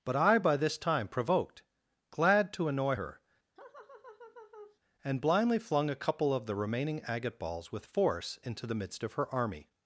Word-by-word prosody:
But 125 - -3
I, 210 +10 +7
by 160 -8 +4
this 155 +1 0
time 155 -9 0
provoked, - - -1 0.5
glad 195 +5 +5
to 170 -4 -1
annoy 135 -1 0
her, - - -6 1.8
and 135 -1 -3
blindly 215 +9 +4
flung 150 -9 0
a 140 - -2
couple 150 0 0
of 130 -4 -2
the 105 -2 -4
remaining 125 +10 -2
agate 115 +1 -5
balls 85 -1 -7
with 110 -1 -8
force 200 -2 -1
into 120 -1 -8
the 115 -1 -4
midst 100 +1 -7
of 115 - -5
her 145 -2 -3
army. 115 - -3
140 Hz, 170 wpm, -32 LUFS, 115-160 Hz, 1.8 s, I